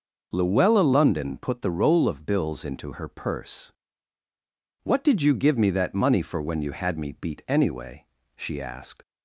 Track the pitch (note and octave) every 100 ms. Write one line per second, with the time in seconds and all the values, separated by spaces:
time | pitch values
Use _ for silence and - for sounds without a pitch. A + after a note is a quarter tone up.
0 | _ _ _ F2+ F2+ G#2 F#3+ A3+ D#3+ C3
1 | D3 D#2 C#2 C2+ - B2 F#2+ E2+ B2 E3+
2 | B2 C#2+ D#2 G2+ D#2 D2+ D2+ C2+ D2 C#2
3 | D#2 - - C#2+ - - - _ _ _
4 | _ _ _ _ _ _ _ _ - C4+
5 | D4+ G#3 C#3+ A#2+ C#3+ B2+ G2+ F#2 F#2 G2
6 | C3+ A2 D#2+ E2 D2+ D#2+ D2 - F2+ D#2+
7 | D2 C#2 E2 D2+ - D3 A2+ B1+ B1 C#2
8 | _ _ _ _ - C#2+ C2 B1 - -
9 | _ _